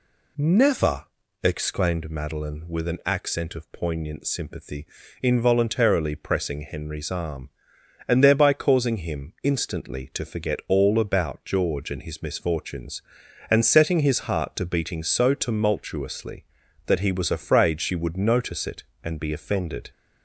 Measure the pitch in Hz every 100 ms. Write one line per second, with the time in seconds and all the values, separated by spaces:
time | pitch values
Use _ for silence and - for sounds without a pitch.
0 | _ _ _ - 151 190 285 262 85 69
1 | - _ _ _ 92 - - - 90 85
2 | 78 78 76 76 76 76 82 82 82 87
3 | - 92 - - 85 85 - - 87 82
4 | 78 76 - - 76 71 - 73 - -
5 | - - 123 123 120 120 117 - 117 90
6 | 78 76 - 78 - 73 76 78 76 76
7 | - 90 82 67 65 _ _ _ _ _
8 | - 123 139 139 143 143 - 131 120 110
9 | 80 73 73 _ 143 135 - 87 - 64
10 | 67 - 82 85 80 - - 98 101 110
11 | 104 95 80 - - 95 90 71 69 69
12 | 80 - 78 - 87 82 - 69 58 -
13 | _ - - - - 110 - 156 156 175
14 | 143 123 - 90 76 - 90 85 82 80
15 | 80 - 123 139 - 110 107 101 - 78
16 | 67 - 57 52 _ _ _ _ - 92
17 | 98 92 85 82 - 127 90 78 - 87
18 | 85 87 107 120 - - - - - _
19 | 87 78 76 76 - 101 87 67 - _
20 | _ _